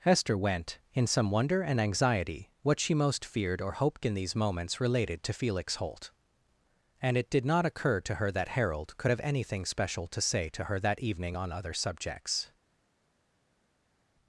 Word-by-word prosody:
Hester 175 -10 +5
went, 95 -3 -1
in 125 - +3
some 110 -1 +3
wonder 135 - +3
and 140 -9 +1
anxiety. 105 -2 +1
What 145 +1 +4
she 170 - +3
most 145 -5 +2
feared 95 -5 -2
or 95 +1 -3
hoped 145 +2 0
in 120 -6 0
these 95 -2 -3
moments 100 -3 -1
related 120 -9 +1
to - - -2
Felix - - -1
Holt, - - -8 0.9
and 125 -1 +3
it 125 - 0
did 140 -4 +3
not 165 +4 +4
occur 160 - +1
to - - -3
her 100 -2 0
that 90 -2 -1
Harold 75 0 -1
could 130 - +2
have 120 - +3
anything 115 -10 -2
special - - -2
to - - -5
say 80 - +2
to - - -6
her 100 -2 -1
that 105 +1 +1
evening 90 -7 -3
on 90 0 -4
other 90 - -7
subjects. - - -2
110 Hz, 175 wpm, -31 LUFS, 95-130 Hz, 0.9 s, Hester